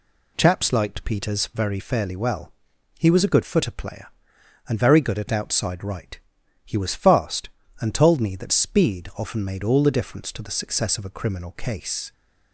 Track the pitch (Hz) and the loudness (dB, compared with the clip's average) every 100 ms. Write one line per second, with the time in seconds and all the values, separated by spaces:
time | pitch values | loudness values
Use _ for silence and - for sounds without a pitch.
0 | _ _ _ - 160 185 - 117 107 - | _ _ _ 2 2 2 0 0 0 -4
1 | - 104 107 104 - - 107 98 - 120 | -4 -4 -4 -4 -4 -4 -2 -4 -4 -2
2 | 98 92 120 90 76 _ _ _ _ _ | -2 -4 -4 -4 -8 _ _ _ _ _
3 | 165 175 185 131 - 170 - - 98 - | 4 4 4 2 2 -2 -2 -6 -10 -10
4 | - _ _ _ _ _ - 113 123 156 | -20 _ _ _ _ _ -6 2 6 6
5 | 123 101 101 107 - - 95 90 101 90 | 4 -4 -2 -2 -2 -4 -4 -6 -8 -8
6 | - - _ _ _ _ - 107 92 - | -10 -20 _ _ _ _ -6 -4 -2 2
7 | 190 143 78 - - _ _ - 113 - | 6 6 2 -10 -10 _ _ -6 -4 4
8 | 156 156 107 92 - - - 208 147 92 | 4 4 -2 -4 -4 -2 2 2 2 0
9 | 90 - 107 113 98 95 101 135 147 123 | -10 -8 -6 -4 -4 -4 2 4 4 2
10 | - 92 - - 104 - - - 107 - | -4 -10 -12 -12 -8 -8 -6 -4 -2 -4
11 | 95 - 113 92 87 - - 95 - - | -6 -6 -4 -4 -8 -6 -4 -4 -8 -10
12 | - _ _ _ _ | -12 _ _ _ _